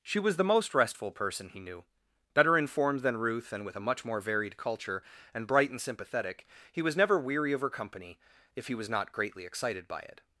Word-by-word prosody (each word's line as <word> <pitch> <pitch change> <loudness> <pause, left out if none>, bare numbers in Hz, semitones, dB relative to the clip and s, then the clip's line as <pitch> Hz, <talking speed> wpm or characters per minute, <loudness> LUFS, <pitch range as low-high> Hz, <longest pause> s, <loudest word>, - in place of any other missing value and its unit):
She 205 - 0
was 205 -3 +2
the 190 - +5
most 215 +2 +4
restful - - +2
person 95 - -4
he 95 - -15
knew. 90 -2 -13 0.5
Better 160 +3 +8
informed 140 -2 +1
than 130 -3 +1
Ruth 115 +1 -2
and 105 0 -7
with - - -9
a 100 - -8
much 125 +4 -2
more 110 -2 -3
varied 105 -1 -2
culture, 115 -1 -4 0.3
and 115 -1 -6
bright 140 +1 +6
and 130 -2 -8
sympathetic, - - -5 0.3
he 170 - -3
was 160 -1 +1
never 200 0 +6
weary 145 +1 0
of 140 -1 0
her 140 - +1
company, 90 -5 -10 0.4
if - - -9
he 125 - -3
was 110 -2 -7
not 110 -3 -1
greatly 100 -3 -4
excited 90 0 -4
by - - -7
it. - - -16
120 Hz, 220 wpm, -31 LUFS, 105-150 Hz, 0.5 s, Better